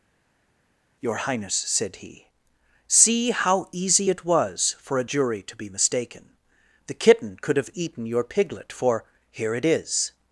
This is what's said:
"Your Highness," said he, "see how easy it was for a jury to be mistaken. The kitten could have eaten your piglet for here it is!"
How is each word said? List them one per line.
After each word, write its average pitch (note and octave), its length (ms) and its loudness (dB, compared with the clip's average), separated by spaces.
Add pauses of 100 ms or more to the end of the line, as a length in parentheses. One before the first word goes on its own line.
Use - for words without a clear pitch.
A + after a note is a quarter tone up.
(1000)
"Your A2+ 160 -2
Highness," G#2+ 380 -2
said - 440 -2
he, - 320 -20 (600)
"see A#3 420 6
how F#3 420 2
easy F#3+ 380 2
it F#3 160 -2
was C3+ 560 2
for C3 180 -2
a B2+ 60 0
jury A#2+ 400 -2
to - 140 -16
be G#2+ 120 -12
mistaken. - 640 -4 (560)
The C#3+ 60 -10
kitten A#2 480 4
could C#3 160 0
have C3+ 160 -2
eaten D#3 320 -8
your A#2 180 -2
piglet C3+ 480 -4
for A#2+ 340 0 (260)
here A2+ 240 -4
it B2+ 100 -4
is!" - 480 0 (180)